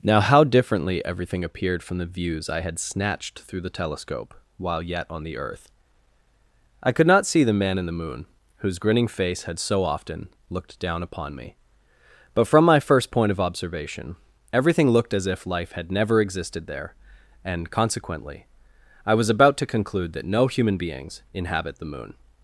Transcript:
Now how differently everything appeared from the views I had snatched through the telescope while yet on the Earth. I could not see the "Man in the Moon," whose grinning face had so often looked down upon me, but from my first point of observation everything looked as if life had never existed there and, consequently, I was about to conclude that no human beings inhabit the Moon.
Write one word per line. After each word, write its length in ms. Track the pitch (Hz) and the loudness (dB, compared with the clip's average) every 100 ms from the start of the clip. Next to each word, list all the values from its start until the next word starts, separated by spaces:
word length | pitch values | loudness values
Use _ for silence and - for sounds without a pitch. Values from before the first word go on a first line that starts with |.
Now 160 | 104 107 | 6 4
how 240 | 101 143 | 6 6
differently 640 | 151 123 120 101 80 90 | 8 4 2 -2 -2 -4
everything 380 | - 87 87 92 | -4 -6 -6 -4
appeared 400 | 85 - 95 87 | -6 -4 -4 -4
from 160 | - 90 | -4 -6
the 80 | 87 | -6
views 420 | 87 87 80 - | -6 -4 -4 -6
I 120 | 82 | -6
had 200 | 82 85 | -6 -8
snatched 640 | - 95 104 90 - - | -8 -4 -4 -4 -10 -16
through 180 | - 95 | -10 -8
the 100 | 87 | -8
telescope 640 | - 82 73 - 65 - - _ - | -6 -6 -6 -8 -10 -10 -18 _ -10
while 240 | 90 82 | -4 -4
yet 260 | 85 87 - | -4 -6 -6
on 140 | 82 | -10
the 140 | 80 64 | -10 -8
Earth. 340 | 71 - - _ _ _ _ _ _ _ _ _ _ _ | -10 -12 -20 _ _ _ _ _ _ _ _ _ _ _
I 80 | 127 | -2
could 160 | 120 160 | 4 6
not 180 | 190 196 | 6 4
see 180 | 170 | 4
the 100 | 123 | 4
"Man 260 | 104 98 95 | 4 2 0
in 80 | 87 | -2
the 40 | |
Moon," 360 | 85 82 62 - _ _ _ | -6 -8 -10 -14 _ _ _
whose 200 | 98 87 | -6 -2
grinning 300 | 104 117 117 | 2 2 2
face 360 | - 92 90 | -2 -4 -4
had 140 | - 82 | -8 -8
so 260 | - 98 | -2 0
often 460 | 87 76 - 82 82 _ _ | 0 -2 -6 -12 -12 _ _
looked 260 | 90 - - | -10 -10 -8
down 240 | 90 85 | -6 -6
upon 340 | 87 - 73 69 | -6 -10 -10 -12
me, 200 | 58 _ _ _ _ _ _ _ _ - | -16 _ _ _ _ _ _ _ _ 0
but 120 | 110 | 4
from 160 | 151 | 6
my 160 | 170 147 | 8 4
first 300 | - 135 - | 4 2 2
point 220 | 123 104 | 0 2
of 80 | 95 | 2
observation 760 | 90 90 87 82 73 - 62 87 _ _ _ | -2 -4 -8 -8 -8 -10 -12 -14 _ _ _
everything 360 | 123 147 170 143 | 2 2 4 6
looked 240 | 117 - | 4 2
as 140 | 101 95 | -2 -2
if 200 | 92 92 | -4 -4
life 240 | 87 85 | -6 -6
had 200 | - 85 | -10 -4
never 260 | 95 107 110 | 0 4 4
existed 480 | 101 92 82 - 80 | 2 -4 -6 -8 -8
there 280 | 69 80 _ - - _ _ | -10 -10 _ -20 -20 _ _
and, 260 | 95 87 85 | -6 -6 -4
consequently, 760 | - 113 - - 80 71 71 _ _ _ _ _ _ 104 | 0 0 -2 -8 -10 -10 -16 _ _ _ _ _ _ 0
I 80 | |
was 140 | 110 110 | 2 2
about 260 | 107 143 135 | 6 6 6
to 80 | 135 | -2
conclude 440 | 113 98 98 87 | -2 -2 -4 -4
that 140 | 76 | -6
no 220 | 87 104 127 | -2 0 0
human 300 | - 110 95 | 2 0 0
beings 460 | 85 67 80 - _ | -4 -8 -12 -18 _
inhabit 460 | 98 87 82 82 - | -8 -4 -4 -6 -10
the 140 | 80 | -12
Moon. 220 | 69 53 - _ _ | -10 -14 -18 _ _